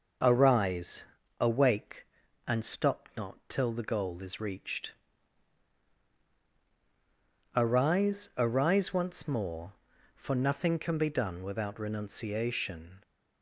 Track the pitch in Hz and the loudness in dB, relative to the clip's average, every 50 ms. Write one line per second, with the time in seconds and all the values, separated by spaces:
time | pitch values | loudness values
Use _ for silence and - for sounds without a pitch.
0 | _ _ _ _ 131 127 123 120 139 135 127 113 98 95 92 87 85 - - - | _ _ _ _ 4 4 6 6 6 6 6 6 4 2 0 -2 -6 -8 -10 -12
1 | - - _ _ _ _ _ _ 123 117 117 127 139 131 110 104 - _ - - | -14 -18 _ _ _ _ _ _ 0 2 4 4 4 4 4 2 -4 _ -20 -20
2 | - _ _ _ _ _ _ _ _ - 120 113 110 - - - - 143 127 - | -20 _ _ _ _ _ _ _ _ -2 -2 -2 -2 -4 -2 2 2 2 2 0
3 | _ - _ - 101 95 - - _ _ - - 131 120 113 117 110 - 117 104 | _ -14 _ -10 -10 -10 -12 -18 _ _ -2 -2 -2 0 -2 -4 -4 -2 -2 -2
4 | 98 92 87 87 95 92 - - 110 104 95 - _ - - - - - - _ | -2 -2 -4 -6 -10 -10 -8 -6 -4 -6 -6 -6 _ -8 -8 -8 -10 -12 -18 _
5 | _ _ _ _ _ _ _ _ _ _ _ _ _ _ _ _ _ _ _ _ | _ _ _ _ _ _ _ _ _ _ _ _ _ _ _ _ _ _ _ _
6 | _ _ _ _ _ _ _ _ _ _ _ _ _ _ _ _ _ _ _ _ | _ _ _ _ _ _ _ _ _ _ _ _ _ _ _ _ _ _ _ _
7 | _ _ _ _ _ _ _ _ _ _ - 123 120 117 120 127 135 151 175 190 | _ _ _ _ _ _ _ _ _ _ 0 2 2 4 4 4 4 4 4 2
8 | 202 202 202 - - - _ - 120 117 117 131 139 160 190 202 180 - - 180 | 2 2 0 -2 -6 -6 _ 0 0 2 2 2 2 4 2 2 0 0 -2 -2
9 | 175 185 175 - - - 139 117 101 87 82 80 82 92 - _ _ _ _ _ | -2 -2 -4 -6 -4 -2 -2 -2 -2 -2 -4 -6 -8 -10 -14 _ _ _ _ _
10 | _ _ _ _ - - 135 127 131 139 143 - - 170 165 160 - 185 165 151 | _ _ _ _ -4 -2 0 2 2 0 0 0 0 -2 0 0 -2 -4 -2 0
11 | 156 156 147 131 113 95 87 90 92 98 98 110 107 101 101 - 107 107 107 107 | -2 0 0 0 -2 -2 -4 -6 -6 -4 -4 -4 -4 -4 -4 -4 -4 -4 -2 -4
12 | 107 101 - - - 104 101 110 117 120 117 - - - 90 80 82 87 92 95 | -4 -6 -6 -6 -4 -4 -2 -2 -2 -2 -2 -4 -6 -6 -8 -10 -12 -16 -18 -20
13 | _ _ _ _ _ _ _ _ | _ _ _ _ _ _ _ _